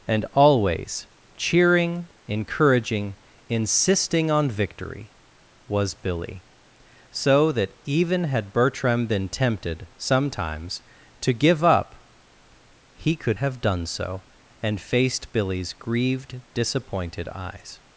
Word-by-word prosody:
And 110 Hz, -1 st, +1 dB
always, 130 Hz, -, +4 dB, 0.3 s
cheering, 175 Hz, 0 st, +3 dB, 0.2 s
encouraging, 110 Hz, -2 st, +1 dB, 0.3 s
insisting 160 Hz, -, +3 dB
on 150 Hz, -1 st, +3 dB
victory, 105 Hz, -4 st, -6 dB, 0.6 s
was 100 Hz, -3 st, -1 dB
Billy, 90 Hz, +3 st, -7 dB, 0.7 s
so 145 Hz, +3 st, +4 dB
that 95 Hz, -9 st, -2 dB
even 175 Hz, +4 st, +1 dB
had 110 Hz, -9 st, -3 dB
Bertram 120 Hz, -1 st, +2 dB
been 100 Hz, -4 st, -2 dB
tempted, 95 Hz, -7 st, -3 dB
sometimes, 90 Hz, -, -2 dB, 0.4 s
to 130 Hz, -, +2 dB
give 155 Hz, +7 st, +4 dB
up, 170 Hz, -1 st, +4 dB, 1.0 s
he 160 Hz, +2 st, 0 dB
could 115 Hz, -9 st, -2 dB
have 130 Hz, -2 st, -3 dB
done 90 Hz, -7 st, -1 dB
so 90 Hz, +2 st, -6 dB, 0.4 s
and 105 Hz, -3 st, -2 dB
faced 125 Hz, +6 st, 0 dB
Billy's 95 Hz, -5 st, -2 dB
grieved, 125 Hz, +2 st, -3 dB
disappointed 95 Hz, -8 st, -4 dB
eyes. 95 Hz, -1 st, -12 dB
120 Hz, 105 wpm, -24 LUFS, 100-140 Hz, 1.0 s, always